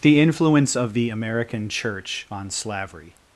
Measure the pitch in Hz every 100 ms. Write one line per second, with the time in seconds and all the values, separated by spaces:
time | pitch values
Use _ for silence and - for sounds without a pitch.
0 | 151 147 160 151 165 147 135 123 123 110
1 | 117 110 113 113 117 110 107 - 113 98
2 | - - - 101 98 - 110 101 98 82
3 | 80 _ _